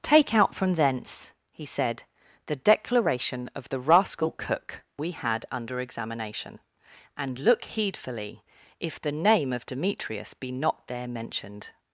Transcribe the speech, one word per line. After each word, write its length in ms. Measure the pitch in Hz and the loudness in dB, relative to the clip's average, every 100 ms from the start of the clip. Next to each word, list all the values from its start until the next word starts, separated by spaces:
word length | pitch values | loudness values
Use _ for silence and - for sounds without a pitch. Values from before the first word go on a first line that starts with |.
"Take 300 | - 302 285 | 6 6 6
out 220 | 226 - | 4 2
from 180 | - 190 | 2 0
thence," 580 | 165 143 131 - - - _ _ | 4 2 2 -4 -6 -8 _ _
he 140 | - | -12
said, 380 | 147 - 123 117 - _ _ _ - | -6 -2 -2 -2 -10 _ _ _ -6
"the 80 | |
declaration 960 | 143 - 220 - 247 190 123 - 127 123 | 2 4 4 4 2 2 0 -2 -2 -4
of 140 | - - | -8 -6
the 100 | 131 | -2
rascal 520 | 131 175 196 - - | 6 6 6 0 -2
cook 520 | - - - - - _ - | -2 -2 -2 -4 -16 _ -8
we 160 | 160 | -8
had 340 | - 120 113 - | -4 -2 -2 -4
under 280 | 127 117 127 | -8 -4 -6
examination, 800 | 127 - 113 117 110 107 - 104 _ _ _ - _ - | -6 -6 -6 -6 -6 -8 -10 -14 _ _ _ -20 _ -8
and 220 | 139 127 | -6 0
look 260 | 165 240 | 2 2
heedfully 800 | - - 202 - - 117 104 101 _ _ _ _ | 0 -2 -2 -4 -8 -6 -8 -12 _ _ _ _
if 200 | 165 - | -8 -4
the 120 | 151 | -4
name 400 | 147 190 214 135 | 0 4 4 2
of 140 | 123 - | -2 -4
Demetrius 680 | 127 175 - - 101 104 | -2 -2 -2 -6 -8 -8
be 160 | - 127 | -8 -8
not 360 | 127 156 - - | -2 -2 -4 -8
there 200 | 123 123 | -8 -6
mentioned." 600 | 120 117 - 101 104 - _ _ | -6 -6 -8 -8 -12 -14 _ _